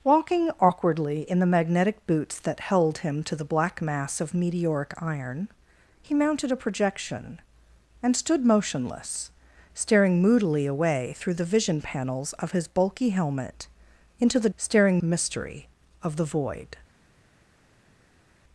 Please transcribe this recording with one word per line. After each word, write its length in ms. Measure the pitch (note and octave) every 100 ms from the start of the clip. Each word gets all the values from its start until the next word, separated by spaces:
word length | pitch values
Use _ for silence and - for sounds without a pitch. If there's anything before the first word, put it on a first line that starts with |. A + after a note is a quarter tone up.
Walking 460 | C4+ D#4 D#4 F4 E4 -
awkwardly 680 | F3+ - F3 D#3+ D3 D#3 D3
in 80 | F3+
the 80 |
magnetic 600 | F3+ F3 E3 F3 F#3+ G#3+ -
boots 320 | D#3+ - -
that 200 | - D#3
held 400 | - F#3+ D#3+ D3+
him 220 | E3 C#3+
to 140 | D#3
the 100 | D#3
black 380 | D3 D#3+ F3 -
mass 360 | D#3 C#3+ C#3 -
of 140 | D#3+
meteoric 640 | F3+ F3 F3 E3+ D3 C#3+ -
iron, 480 | E3 D3 B2+ C3+ G3+ _ _ _ _ _
he 160 | -
mounted 360 | D4 D4 D4 C4+
a 40 |
projection 840 | B3+ A3+ G3 G3+ - - A2+ - E3 _ _ _ _ _ _
and 160 | A#3+ B3
stood 260 | - D#4+
motionless, 840 | A#3+ G#3+ - C#3 A#2+ - - - - _ _ _ _
staring 440 | - - G#3+ G3 F3
moodily 460 | F#3+ A#3+ G3 D3+
away 500 | C#3+ C#3 E3 C#3 B2 C#3+
through 160 | -
the 100 | F3
vision 360 | E3+ G#3+ G#3+ D#3
panels 520 | - C#3+ C3 C3 C#3+ -
of 120 | E3
his 160 | F#3 D#3+
bulky 420 | - F#3+ - B3+
helmet 580 | F#3 D3+ C#3 B2 - - _ - _ _ _
into 200 | A#3+ B3+
the 100 | G#3+ -
staring 440 | - G#3+ G3 F3+
mystery 680 | E3 E3+ - - C#2 C#3+ - _ _ _
of 140 | E3+ D3+
the 80 |
void. 540 | D3+ D#3 B2+ D2 - - _ _ _ _ _ _ _ _ _ _ _ _ _ _ _ _ _